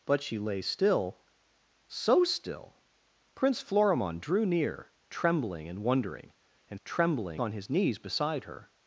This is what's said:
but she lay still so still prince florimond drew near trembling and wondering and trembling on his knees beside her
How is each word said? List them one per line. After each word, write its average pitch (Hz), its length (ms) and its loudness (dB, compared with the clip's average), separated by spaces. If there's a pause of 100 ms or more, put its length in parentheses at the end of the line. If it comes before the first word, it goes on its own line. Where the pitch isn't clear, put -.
but 143 180 2
she 110 160 -4
lay 104 220 -2
still 113 580 0 (680)
so 339 360 4
still - 540 -6 (580)
prince - 280 0
florimond 139 580 2
drew 196 240 0
near 147 460 -2 (180)
trembling 110 580 0
and 92 160 -8
wondering 107 500 0 (360)
and 101 140 -10
trembling 123 580 0
on 110 140 -2
his 104 160 -8
knees 143 300 0
beside 147 460 -4
her - 260 -16 (180)